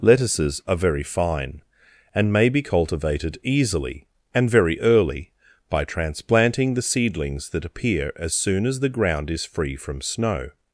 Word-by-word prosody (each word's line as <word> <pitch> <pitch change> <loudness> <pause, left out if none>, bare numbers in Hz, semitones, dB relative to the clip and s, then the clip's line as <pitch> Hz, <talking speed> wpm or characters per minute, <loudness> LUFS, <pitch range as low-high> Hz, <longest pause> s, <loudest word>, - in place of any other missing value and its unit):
Lettuces 110 - +4
are 95 - +2
very 85 -5 0
fine, 80 -6 -3 0.5
and 105 +1 +2
may 110 +3 +6
be 145 +3 +1
cultivated 80 - -1
easily, 120 - -1 0.3
and 125 -1 +3
very 85 -8 +4
early, 115 0 +3 0.4
by - - 0
transplanting 115 - +1
the 125 - -1
seedlings 80 - -1
that - - -5
appear - - -2
as - - -5
soon 100 +2 +1
as 130 0 -1
the 140 -1 +1
ground 85 - -1
is 80 0 -3
free 70 -1 -4
from 70 0 -9
snow. 115 +6 -3
95 Hz, 150 wpm, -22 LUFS, 80-120 Hz, 0.5 s, may